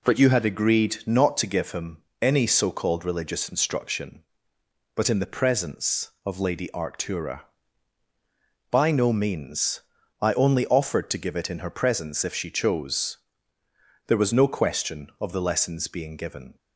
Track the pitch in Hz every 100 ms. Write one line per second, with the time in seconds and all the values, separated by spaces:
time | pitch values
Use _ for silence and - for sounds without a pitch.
0 | - 120 135 127 107 95 110 113 110 -
1 | - 117 143 - 101 95 82 90 82 82
2 | _ _ 123 143 117 - 98 - 90 85
3 | 90 87 80 87 - 87 - - - -
4 | 73 - _ _ _ _ _ _ _ -
5 | 110 104 92 - 131 120 85 - - -
6 | - _ 101 92 95 85 87 90 80 -
7 | - 92 76 67 - _ _ _ _ _
8 | _ _ _ _ _ _ _ 127 156 143
9 | 123 110 104 85 65 76 - - _ _
10 | _ _ 107 107 139 131 123 131 139 101
11 | - 92 92 82 - 85 85 - 127 113
12 | 78 73 90 - 87 - 110 85 69 -
13 | - - _ _ _ _ _ _ _ _
14 | - 110 101 120 139 - 90 - - 76
15 | 71 _ 101 95 90 85 - 82 - 87
16 | 78 78 85 71 65 - _